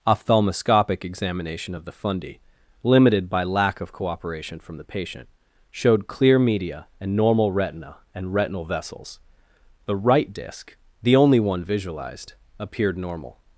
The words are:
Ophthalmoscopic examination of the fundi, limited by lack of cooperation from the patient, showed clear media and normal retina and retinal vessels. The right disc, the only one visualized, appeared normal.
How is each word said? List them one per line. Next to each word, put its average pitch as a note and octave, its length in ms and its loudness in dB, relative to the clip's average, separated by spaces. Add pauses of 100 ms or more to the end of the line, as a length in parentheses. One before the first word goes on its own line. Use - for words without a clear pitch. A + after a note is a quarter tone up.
Ophthalmoscopic G#2 960 2
examination F2+ 680 -8
of E2 100 -12
the E2 80 -12
fundi, - 480 -8 (440)
limited B2 440 4
by F#2 140 -2
lack F#2+ 380 -2
of F#2 100 -10
cooperation E2 720 -8
from E2 160 -16
the D#2 80 -16
patient, - 420 -10 (460)
showed A2+ 340 2
clear C3 320 4
media F#2 480 -2 (140)
and G2 160 -2
normal A2 340 4
retina D#2+ 460 -6 (180)
and F#2 180 -8
retinal F#2+ 320 -2
vessels. - 540 -10 (680)
The G2+ 100 -2
right A#2+ 360 2
disc, - 440 -16 (260)
the B2 140 6
only C3+ 240 8
one F#2 240 0
visualized, D#2+ 680 -6 (260)
appeared G2+ 360 -2
normal. E2+ 440 -10 (160)